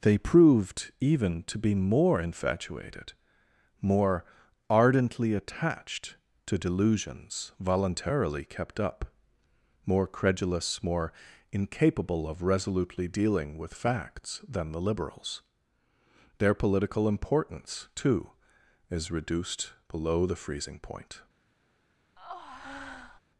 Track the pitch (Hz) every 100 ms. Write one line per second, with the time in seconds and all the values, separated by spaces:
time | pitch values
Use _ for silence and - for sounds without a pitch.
0 | 107 104 - 170 165 120 92 - - _
1 | 131 156 98 82 - 107 110 101 95 117
2 | 180 113 85 - 67 - - - - -
3 | - - _ _ _ _ _ _ 98 98
4 | 98 87 - - _ _ _ 107 123 131
5 | 123 - 113 104 - - 160 - - -
6 | - - _ _ - 95 92 92 107 107
7 | - - - - - _ 92 92 98 85
8 | - 143 87 73 67 - 85 - 101 -
9 | - _ _ _ _ _ _ _ - 95
10 | 92 - 98 92 92 87 - - 92 85
11 | 82 - - - _ 101 98 - 160 160
12 | 87 85 78 78 90 95 101 92 87 -
13 | 87 101 107 98 73 78 85 - 120 123
14 | - - - - - 101 78 80 95 107
15 | 78 - - - _ _ _ _ _ _
16 | _ _ _ _ 101 104 107 98 101 -
17 | 107 101 - 147 - 87 - - - -
18 | 143 104 - _ _ _ _ _ _ 87
19 | 80 82 73 85 87 - - - _ 82
20 | 80 82 90 104 - 73 73 71 - -
21 | - - _ _ _ _ _ _ _ _
22 | _ _ 202 359 - 262 262 277 269 262
23 | 254 - _